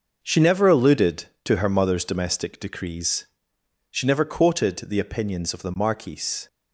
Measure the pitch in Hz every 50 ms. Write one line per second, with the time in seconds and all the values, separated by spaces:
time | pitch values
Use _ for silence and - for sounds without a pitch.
0 | _ _ _ _ _ - - 175 156 165 185 185 202 190 170 127 117 139 147 123
1 | 101 87 80 - - _ _ _ _ - 113 90 101 101 98 98 95 92 92 87
2 | - - 95 90 90 87 - - - 87 - _ - 98 - - 95 87 82 85
3 | 85 - - - - _ _ _ _ _ _ _ _ _ _ _ _ _ - -
4 | - 131 139 143 156 156 - - 170 175 165 - 117 98 85 - - - 104 101
5 | 92 - - - 107 101 95 87 85 - - 87 - 92 90 92 104 110 110 -
6 | - 90 76 - - - - - - _ _ _ _ _